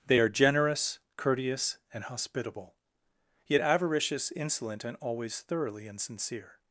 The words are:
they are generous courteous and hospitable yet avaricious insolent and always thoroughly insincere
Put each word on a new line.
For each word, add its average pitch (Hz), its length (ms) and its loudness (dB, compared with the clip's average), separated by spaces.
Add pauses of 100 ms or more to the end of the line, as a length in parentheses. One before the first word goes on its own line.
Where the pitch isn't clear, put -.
they 123 120 8
are 113 120 6
generous 143 680 4 (180)
courteous 131 640 -2 (140)
and 107 120 -8
hospitable 113 720 -8 (720)
yet 147 140 4
avaricious 156 720 0
insolent 117 540 -6
and 120 160 -8
always 117 400 -4
thoroughly 107 480 -4
insincere 104 720 -10 (120)